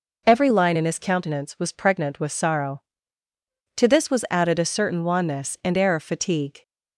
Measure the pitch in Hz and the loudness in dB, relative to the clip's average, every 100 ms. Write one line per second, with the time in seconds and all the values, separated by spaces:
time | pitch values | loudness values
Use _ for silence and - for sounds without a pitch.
0 | _ _ - 233 277 208 175 165 165 160 | _ _ 4 6 4 4 4 2 0 -4
1 | - 185 165 147 143 - 175 - 196 185 | -2 -2 -2 -6 -6 -6 -8 0 0 0
2 | 143 139 147 - 170 156 139 139 _ _ | -4 -4 -6 -2 -2 0 -4 -8 _ _
3 | _ _ _ _ _ _ _ - 240 294 | _ _ _ _ _ _ _ 0 2 2
4 | - 254 - 175 170 170 165 - 208 170 | 2 -4 -2 0 0 0 -2 -2 -2 -2
5 | 170 180 170 139 139 - 180 180 190 160 | -2 0 -2 -4 -8 -8 -4 0 0 0
6 | - 165 - 160 143 - _ _ _ | -4 -6 -2 -2 -4 -10 _ _ _